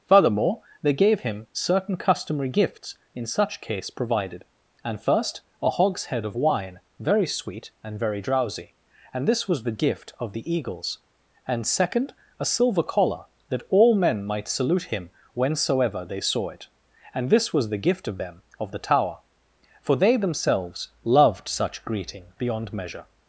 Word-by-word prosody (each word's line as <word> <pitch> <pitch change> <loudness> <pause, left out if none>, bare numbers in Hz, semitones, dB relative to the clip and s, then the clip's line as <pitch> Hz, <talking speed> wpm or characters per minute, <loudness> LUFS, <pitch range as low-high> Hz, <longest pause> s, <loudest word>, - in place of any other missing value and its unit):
Furthermore 190 - +6 0.2
they 145 -1 +3
gave 205 +7 +4
him 110 -2 -5
certain 190 +1 0
customary 155 -8 0
gifts 130 - -1 0.2
in 120 -1 -7
such 205 - 0
case 100 -4 -5
provided: 105 -8 -3 0.4
and - - -6
first, - - +1 0.2
a - - +3
hogshead 180 - 0
of 110 +2 -6
wine, 95 -10 0 0.2
very - - +3
sweet - - -6
and 110 -1 -9
very 105 -3 -2
drowsy, 130 -1 -2 0.4
and 130 +1 -3
this 230 -3 +2
was 155 -11 0
the 120 - -1
gift 110 - -2
of 115 -5 -6
the 140 +10 -4
Eagles; 165 -5 -4 0.5
and 120 -3 -2
second, 240 +9 +1 0.2
a - - -4
silver 235 -9 +3
collar, - - +1 0.2
that 125 -2 -3
all 220 +4 +7
men 110 - +2
might 105 0 -4
salute 170 +3 0
him 90 -5 -5 0.2
whensoever 130 - +1
they 95 +3 -7
saw - - 0
it, - - -16 0.4
and 130 0 -3
this 230 0 +5
was 135 -9 +1
the 105 -2 -4
gift 185 -6 +1
of 100 -2 -5
them 90 -2 -9 0.2
of - - -6
the - - -5
Tower, - - +1 0.6
for - - +2
they 225 +8 +5
themselves 145 - -1
loved - - +6
such - - -3
greeting 95 -4 -7
beyond 115 -4 -4
measure. 90 -5 -8
125 Hz, 160 wpm, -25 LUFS, -, 0.6 s, all